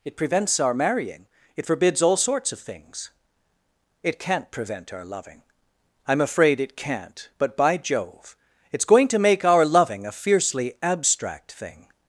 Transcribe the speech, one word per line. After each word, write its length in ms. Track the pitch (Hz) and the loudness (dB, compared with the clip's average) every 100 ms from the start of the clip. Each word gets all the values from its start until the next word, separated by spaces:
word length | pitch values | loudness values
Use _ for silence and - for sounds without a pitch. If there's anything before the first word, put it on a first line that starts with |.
"It 140 | 147 - | -14 -6
prevents 420 | 151 185 208 - | -2 0 0 0
our 140 | 131 | 0
marrying. 540 | 123 165 247 113 80 _ _ _ | 0 0 -2 -6 -12 _ _ _
It 100 | - | -12
forbids 380 | 151 160 180 156 | -4 2 2 4
all 140 | 165 185 | 2 2
sorts 360 | - 269 - | 0 -2 -6
of 80 | - | -10
things." 520 | - 85 73 - - _ _ _ _ _ _ _ _ _ | -14 -18 _ -16 -16 _ _ _ _ _ _ _ _ _
"It 160 | 175 - | -6 -6
can't 320 | 175 180 - | -4 -4 -4
prevent 440 | - 104 98 85 | -10 -8 -10 -12
our 100 | 92 | -16
loving." 400 | 90 98 85 80 _ _ _ _ _ _ - | -12 -14 -14 -20 _ _ _ _ _ _ -4
"I'm 140 | 139 | -2
afraid 380 | 143 - 156 135 | 0 2 2 2
it 180 | 135 - | -4 -8
can't. 520 | 156 117 87 - - _ | -8 -8 -8 -20 -20 _
But, 200 | 135 - | -4 0
by 180 | 143 175 | 0 0
Jove! 600 | - 127 92 - - _ _ _ _ | -4 -4 -4 -16 -20 _ _ _ _
it's 140 | 135 - | -8 4
going 220 | 226 269 | 6 6
to 100 | 220 | 2
make 240 | 202 196 | 2 4
our 220 | 175 175 156 | 4 4 6
loving 400 | 175 139 101 104 | 4 4 -2 -10
a 60 | |
fiercely 640 | - 202 196 - 135 123 - | -8 0 0 0 -4 -6 -4
abstract 720 | 175 180 143 - 98 78 - | -4 -2 -2 -2 -6 -10 -16
thing." 380 | - 90 80 _ _ | -16 -16 -16 _ _